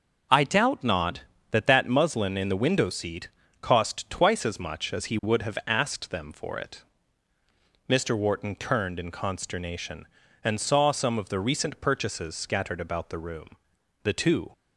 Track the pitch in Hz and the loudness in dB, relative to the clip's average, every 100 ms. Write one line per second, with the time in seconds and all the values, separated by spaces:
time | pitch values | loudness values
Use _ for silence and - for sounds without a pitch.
0 | _ _ _ 139 143 196 247 - 120 92 | _ _ _ 4 6 4 2 0 2 2
1 | 85 87 - _ _ 110 - 131 - 127 | 0 -4 -18 _ _ 2 6 4 6 2
2 | 160 117 98 98 98 95 135 190 98 - | 2 2 -2 0 0 2 2 2 0 -2
3 | 90 82 - _ _ _ - 120 104 - | -8 -10 -14 _ _ _ 4 4 4 -4
4 | - - 175 220 117 92 85 78 - 92 | -10 2 4 4 -2 -4 -8 -6 -6 -6
5 | - 107 104 113 107 98 - 113 143 - | -2 -2 2 0 0 -8 -2 -2 -2 -6
6 | - 90 73 - - - - - _ _ | -8 -8 -10 -10 -8 -8 -10 -16 _ _
7 | _ _ _ _ _ _ _ _ - 131 | _ _ _ _ _ _ _ _ 0 0
8 | - 113 101 98 104 95 - 123 92 87 | 2 0 0 0 -4 -6 0 0 0 -4
9 | 87 - 101 95 - 90 87 87 - 80 | -8 -4 -4 -4 -6 -6 -6 -8 -10 -12
10 | - _ _ _ 113 107 - 143 147 - | -16 _ _ _ -4 -2 2 4 4 2
11 | 127 117 95 98 107 147 160 - 143 135 | 0 0 -2 -2 0 -2 -4 -2 -2 0
12 | 110 - 82 - - 101 95 87 82 85 | -2 -6 -8 -8 -2 -2 -2 -6 -4 -6
13 | - 85 82 80 76 - _ _ _ _ | -6 -10 -8 -10 -14 -20 _ _ _ _
14 | 107 - 165 143 - _ _ | -4 0 2 2 -2 _ _